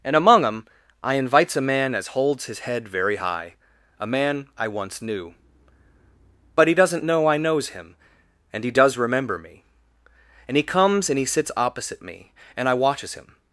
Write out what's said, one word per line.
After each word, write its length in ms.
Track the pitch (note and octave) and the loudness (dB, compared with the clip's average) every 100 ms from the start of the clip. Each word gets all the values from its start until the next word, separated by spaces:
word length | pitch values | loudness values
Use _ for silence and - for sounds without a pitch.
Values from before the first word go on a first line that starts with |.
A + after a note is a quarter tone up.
And 120 | C3+ | 2
among 300 | D#3 F#3 A#3 | 4 6 6
'em 200 | B2 G#2+ - _ _ _ | 4 -6 -16 _ _ _
I 120 | B2+ | -4
invites 400 | C3+ C3 C#3+ E3+ | -2 4 4 4
a 60 | D3+ | -2
Man 340 | C3+ C3+ C3+ | -2 0 -2
as 120 | A2+ F#2 | -4 -4
holds 380 | C3 C#3 C3+ | -2 0 -2
his 140 | - G#2+ | -8 -10
head 280 | - A#2+ A2 | -6 -6 -4
very 300 | F#2+ G2 G2+ | -2 0 0
high, 380 | F2+ E2+ E2+ _ _ _ _ _ | -4 -6 -10 _ _ _ _ _
a 80 | G#2+ | -4
Man 400 | C3 C#3+ C#3+ C#3 - | -2 -2 -4 -10 -8
I 100 | A2+ | -6
once 340 | G#2 G2 - | -6 -8 -10
knew; 340 | A2+ G#2 E2+ - _ _ _ _ _ _ _ _ _ _ _ | -8 -8 -10 -18 _ _ _ _ _ _ _ _ _ _ _
but 120 | - D#3+ | 2 4
he 60 | |
doesn't 320 | E3+ F#3 E3+ | 6 2 2
know 240 | D#3+ E3 D#3 | -2 2 2
I 100 | D3+ | 2
knows 320 | D#3+ D#3 C3 | 0 -2 -4
him, 260 | F#2+ E2 _ _ _ _ _ _ | -12 -18 _ _ _ _ _ _
and 120 | G#2+ | -8
he 60 | A#2+ | 0
does 260 | A#2+ C3+ B2+ | 6 6 4
remember 420 | A#2+ B2+ B2+ F2 | 0 0 -2 -6
me. 260 | E2 - _ _ _ _ _ _ _ - - | -8 -20 _ _ _ _ _ _ _ -20 -2
And 100 | C#3+ | 0
he 60 | |
comes 460 | D3 F#3 F#3+ G3+ F#3+ | 2 2 4 2 0
and 100 | C#3 | -2
he 60 | |
sits 260 | C3 - C#3+ | 0 -2 -2
opposite 460 | - B2 - - - | -2 -2 -4 -12 -12
me, 320 | F2+ F2 F#2 _ - - | -14 -18 -20 _ -16 -4
and 100 | B2+ | 0
I 60 | |
watches 420 | B2+ C3+ C#3 - | 2 2 0 -10
him. 200 | - - _ _ | -14 -18 _ _